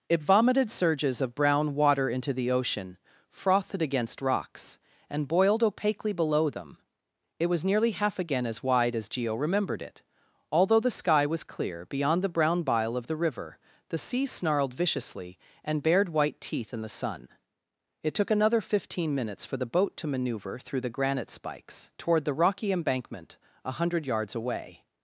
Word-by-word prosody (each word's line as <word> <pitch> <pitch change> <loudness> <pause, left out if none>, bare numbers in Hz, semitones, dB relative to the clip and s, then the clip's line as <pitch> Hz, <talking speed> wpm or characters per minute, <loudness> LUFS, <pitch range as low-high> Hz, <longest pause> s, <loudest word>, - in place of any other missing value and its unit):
It 170 0 +4
vomited 230 - +5
surges 155 - 0
of 125 -3 -2
brown 145 0 +3
water 145 -2 +4
into 130 +3 -2
the 125 -1 -2
ocean, 105 -8 -1 0.3
frothed 190 0 0
against 135 -6 -2
rocks, 130 -1 -3 0.3
and 145 -1 -3
boiled 195 +7 +4
opaquely 210 0 0
below 155 -3 +2
them. - - -12 0.6
It 170 - +2
was 175 -2 0
nearly 215 +4 +3
half 205 0 -1
again 140 -9 -1
as 115 +1 -5
wide 125 -2 +2
as 110 -2 -4
Geo 115 -2 -2
remembered 180 - -1
it. - - -13 0.5
Although 190 +8 +5
the 250 +2 +1
sky 155 -9 +3
was 160 +2 -3
clear, 85 0 -6
beyond 150 +6 +1
the - - +2
brown 170 0 +2
bile 115 -3 +1
of 125 -1 -4
the 160 - -3
river, 160 -5 -3 0.3
the 165 - -2
sea 255 - -2
snarled 145 - -1
viciously 125 - -2 0.3
and 155 -1 -1
bared 180 +6 +4
white 150 -2 0
teeth 115 +2 -5
in 115 - -5
the 110 - -7
sun. - - -7 0.7
It 155 - -2
took 205 - +1
another 215 +2 +4
fifteen 180 -7 -2
minutes 115 -7 -4
for 135 - -5
the 130 - -2
boat 180 +11 +1
to 160 - -4
maneuver 125 -8 -3
through 130 +1 -5
the 125 -1 -4
granite 135 +1 -1
spikes - - -12
toward 165 -3 +2
the 145 - -1
rocky 195 +6 +2
embankment 130 -9 -3 0.3
a 130 - -4
hundred 170 +1 -1
yards 110 -4 -2
away. 120 +1 -5
150 Hz, 175 wpm, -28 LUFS, 125-180 Hz, 0.7 s, vomited